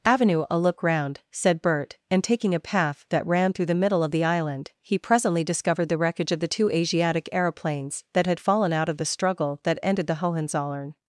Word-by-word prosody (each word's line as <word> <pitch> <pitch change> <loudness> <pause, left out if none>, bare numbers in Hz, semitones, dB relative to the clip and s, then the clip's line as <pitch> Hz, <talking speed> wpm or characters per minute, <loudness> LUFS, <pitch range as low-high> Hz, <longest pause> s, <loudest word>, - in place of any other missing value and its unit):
"'Avenue 220 - +4
a 170 - +1
look 175 +1 +1
round," 155 -5 0
said 175 -4 +1
Bert, 160 -5 -1
and 185 0 +3
taking 225 -5 +1
a - - -1
path 160 -5 -1
that 160 -4 0
ran 180 +2 +2
through 180 -2 -2
the 175 - +1
middle 185 -1 +2
of 155 - -1
the 165 +2 0
island 160 -4 -1
he 195 - -1
presently 215 -6 +2
discovered 170 0 0
the 165 - +1
wreckage 170 +1 -1
of 170 - 0
the 170 - -1
two 210 +5 +1
Asiatic 165 0 +1
aeroplanes 155 -5 -2
that 180 -1 +3
had 175 -2 0
fallen 195 -1 +2
out 160 +1 0
of 165 - -3
the 160 - -2
struggle 155 -7 -1
that 165 -1 0
ended 190 -3 0
the 165 - 0
Hohenzollern. 150 -4 -3
170 Hz, 210 wpm, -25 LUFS, 160-185 Hz, -, Avenue